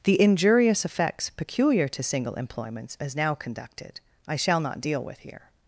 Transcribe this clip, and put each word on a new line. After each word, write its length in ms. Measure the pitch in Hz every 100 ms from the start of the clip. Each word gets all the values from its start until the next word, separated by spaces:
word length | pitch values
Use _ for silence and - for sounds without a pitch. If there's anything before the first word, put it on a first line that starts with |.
The 160 | - 196
injurious 640 | 208 185 196 233 233 208
effects 460 | - - 165 - -
peculiar 580 | - - - 285 226 139
to 120 | -
single 320 | 135 139 117
employments 640 | 98 127 - 113 113 123 -
as 160 | 143
now 200 | 135 156
conducted, 640 | 147 - 113 120 - - - _ _ -
I 80 |
shall 240 | 151 - 170
not 220 | 147 -
deal 220 | 151 143
with 180 | - -
here. 320 | - - _ _